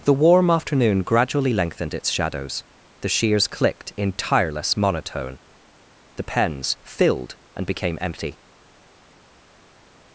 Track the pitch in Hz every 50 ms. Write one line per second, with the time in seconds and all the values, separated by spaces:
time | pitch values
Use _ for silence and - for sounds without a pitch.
0 | - 151 139 139 151 165 175 185 185 170 170 165 - - 147 135 123 110 101 95
1 | 92 - 113 117 127 - - 143 135 131 117 101 87 85 - - 85 76 80 78
2 | - - - - 85 80 - 69 69 67 - - - _ _ - _ _ _ -
3 | - 95 - - - 110 107 104 - - - - 135 101 - - - - - -
4 | 104 98 92 - - - 143 120 92 80 76 76 73 - - 104 101 98 90 78
5 | - - - 73 65 64 65 - _ _ _ _ _ _ _ _ _ _ - _
6 | _ _ _ - - - - 120 110 87 76 69 65 - - - - - - -
7 | 185 160 95 67 62 - - _ - _ _ - 92 - 92 - - 90 82 -
8 | 90 90 82 - - 73 76 - _ - _ _ _ _ _ _ _ _ _ _
9 | _ _ _ _ _ _ _ - _ _ _ _ - _ _ _ _ _ _ -
10 | _ _